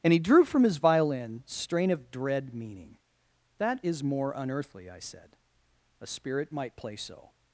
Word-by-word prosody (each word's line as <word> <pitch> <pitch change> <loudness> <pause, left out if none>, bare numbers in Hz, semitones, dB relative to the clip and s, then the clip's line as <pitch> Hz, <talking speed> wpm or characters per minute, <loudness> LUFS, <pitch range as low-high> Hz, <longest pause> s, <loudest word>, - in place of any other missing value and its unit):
And 165 0 +6
he 165 - +6
drew 285 - +8
from 280 -3 +4
his 215 -9 +3
violin 140 -7 +2
strain 170 +6 -1
of 130 -8 -4
dread 135 0 -4
meaning. 110 -7 -14 0.6
"That 240 +5 -1
is 170 -4 -3
more 140 0 -2
unearthly," 135 -8 -8
I 90 - -18
said; - - -14 0.6
"a - - -16
spirit 140 +3 -6
might 140 -5 -8
play 105 - -12
so." 110 - -13
140 Hz, 165 wpm, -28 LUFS, 125-165 Hz, 0.6 s, drew